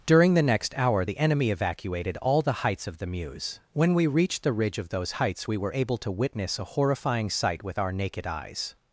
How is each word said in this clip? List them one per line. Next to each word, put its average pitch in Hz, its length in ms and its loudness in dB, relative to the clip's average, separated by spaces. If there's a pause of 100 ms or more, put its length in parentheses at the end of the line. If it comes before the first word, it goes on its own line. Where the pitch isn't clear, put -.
During 170 260 8
the 170 100 6
next 120 340 2
hour 117 280 2
the 101 140 -2
enemy 143 340 2
evacuated 90 680 -2
all 143 220 2
the 143 220 -2
heights 104 240 -2
of 87 120 -10
the 95 80 -6
Meuse. 87 520 -8 (140)
When 170 220 2
we 170 120 4
reached 160 380 0
the 139 80 2
ridge 107 260 0
of 87 100 -8
those 90 300 -4
heights 104 320 -2
we 110 80 -2
were 95 160 -2
able 127 260 -2
to 104 140 -4
witness 101 460 -4
a 95 60 -8
horrifying 135 680 0
sight 90 340 -2
with 95 140 -6
our 95 140 -2
naked 95 340 -4
eyes. - 480 -8 (180)